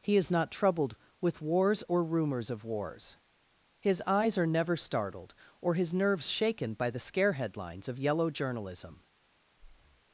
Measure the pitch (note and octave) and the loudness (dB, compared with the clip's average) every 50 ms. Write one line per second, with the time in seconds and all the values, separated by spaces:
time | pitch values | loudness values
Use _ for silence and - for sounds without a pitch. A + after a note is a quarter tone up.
0 | - - G#3 G3+ E3+ - F3+ E3+ D#3+ C3 - - G#3+ F#3+ F3 E3 D3 B2 - _ | 2 4 4 4 4 4 2 2 2 0 -2 2 2 2 4 2 -2 -2 -2 _
1 | _ _ _ _ - F3 - - D3+ D3+ E3+ F#3 F#3+ G3 G#3+ G3+ - - F3 F3 | _ _ _ _ -2 -2 0 0 -2 2 2 4 4 4 2 0 0 0 0 0
2 | E3+ D#3+ E3 E3 D#3 D3 C3+ B2 A2+ G#2+ A#2+ A2 A2+ A2+ A2+ G#2 G2 D#2+ A#1+ - | 2 2 2 2 2 2 0 -2 -2 -4 -6 -6 -4 -4 -4 -4 -4 -6 -8 -12
3 | - - - _ _ _ _ _ _ _ _ _ _ _ _ _ - G#3 F#3+ F3 | -16 -18 -18 _ _ _ _ _ _ _ _ _ _ _ _ _ 0 0 0 0
4 | - - G3 G3+ A3 A3+ - G3 E3+ E3 D#3+ E3 E3 E3 F3 D#3 - - - A#2+ | 0 0 2 2 2 2 2 2 2 4 2 2 2 2 0 -2 -2 -2 -2 -2
5 | G#2 G2 F2+ F#2 E2+ - - - - - - _ - F3 E3+ F3 F3+ D#3+ F3 F#3 | -2 -2 -6 -10 -14 -16 -20 -20 -20 -20 -18 _ 0 0 2 2 0 0 2 2
6 | G3 G3+ G3+ E3 C3 - - - G#3+ A3 A3 - C#3 A2+ A2 - B2 B2 A#2 B2+ | 2 2 2 2 0 -4 0 0 0 0 0 0 -4 -4 -2 -2 -2 -2 -2 -4
7 | - - - F#3+ F#3+ G#3 F3 C3 B2+ G2+ - G#2+ F#2 E2+ E2 F#2+ - C3+ A#2+ C3 | -10 -4 0 2 2 2 2 0 -4 -4 -4 -8 -10 -8 -10 -8 -8 -8 -6 -2
8 | C3+ C#3+ D3+ E3 E3 E3 C#3+ - C#3+ C3 B2 A#2 G#2 F#2+ F2+ - - E2+ D2+ - | 0 0 2 2 0 0 0 -2 -4 -2 -2 -4 -6 -8 -10 -12 -14 -18 -18 -20
9 | _ _ _ _ _ _ _ _ _ _ _ _ - - - - _ _ _ _ | _ _ _ _ _ _ _ _ _ _ _ _ -20 -20 -20 -20 _ _ _ _
10 | _ _ | _ _